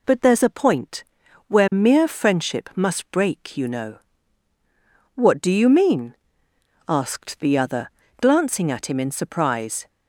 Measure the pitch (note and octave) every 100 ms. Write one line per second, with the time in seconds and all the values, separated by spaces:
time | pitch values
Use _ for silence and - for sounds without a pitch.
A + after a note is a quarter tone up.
0 | - B3+ B3+ A#3+ A#3+ - A#3+ C#3+ - -
1 | _ _ _ _ _ G#3 G3 G3 G#3+ C#4+
2 | D#4+ - A3 F3+ - B2+ - - F#3+ -
3 | - F3+ G3 - - - B2+ A#2+ A2 G#2
4 | _ _ _ _ _ _ _ _ _ _
5 | _ - A3+ C#3+ F3 G3 A#3+ D4 F#4+ E3+
6 | A#2+ - _ _ _ _ _ _ - D3+
7 | B2+ - - - D3+ C#3 B2+ B2 - _
8 | _ _ B3 D4+ D4 - E3 B2 - C3
9 | C3+ - D#3 - D3 A#2 A2+ - - _